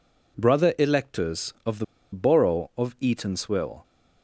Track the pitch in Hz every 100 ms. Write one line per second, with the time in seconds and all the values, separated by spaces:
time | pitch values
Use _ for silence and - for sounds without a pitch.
0 | _ _ _ - 113 143 170 - 147 143
1 | - - 82 82 - _ - 107 110 _
2 | _ 95 117 160 101 85 80 - 123 -
3 | 127 117 104 92 - 98 71 57 _ _
4 | _ _